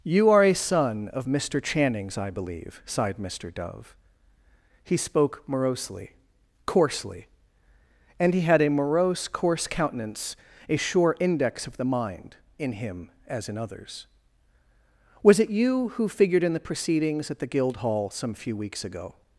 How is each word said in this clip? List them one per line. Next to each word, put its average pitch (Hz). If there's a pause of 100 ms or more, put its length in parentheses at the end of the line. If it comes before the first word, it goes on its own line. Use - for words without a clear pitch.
"You 202
are 202
a 190
son 117
of 123
Mister 139
Channing's, 117
I 101
believe," 90
sighed 101
Mister 92
Dove. 90 (880)
He -
spoke -
morosely, 127 (520)
coarsely; 120 (920)
and 175
he 185
had 160
a 147
morose, 151
coarse -
countenance 117 (340)
a 151
sure 170
index 156
of 127
the 127
mind, 120 (220)
in 131
him, 92 (180)
as 120
in 104
others. - (1160)
"Was 208
it 220
you 247
who 220
figured 180
in 170
the 160
proceedings 156
at 147
the 143
Guildhall 123
some 113
few 110
weeks 101
ago?" 90 (240)